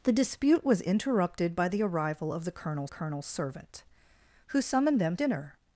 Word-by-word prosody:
The 250 - +4
dispute 280 +6 +3
was 245 -8 +4
interrupted 180 -4 +1
by 175 0 +2
the 205 +3 0
arrival 155 -4 -2
of 165 - -6
the 180 - -4
colonel's 150 -4 -6
colonel's 145 -1 -7
servant, 135 -2 -8 0.6
who 280 - +2
summoned 265 +2 +3
them 170 -2 +1
dinner. 150 - -2
175 Hz, 165 wpm, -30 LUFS, 155-255 Hz, 0.6 s, The